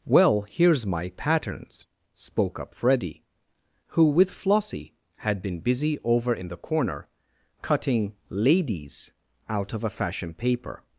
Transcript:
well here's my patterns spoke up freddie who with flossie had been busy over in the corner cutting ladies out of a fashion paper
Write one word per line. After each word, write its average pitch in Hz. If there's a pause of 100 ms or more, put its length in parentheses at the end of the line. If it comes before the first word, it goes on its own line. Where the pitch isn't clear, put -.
well 123
here's 160
my 90
patterns - (260)
spoke -
up -
freddie 120 (640)
who 165
with 156
flossie 190 (240)
had 104
been 90
busy 131
over 120
in 92
the 87
corner 107 (560)
cutting 117 (140)
ladies 110 (360)
out 104
of 110
a 107
fashion 90
paper 120 (160)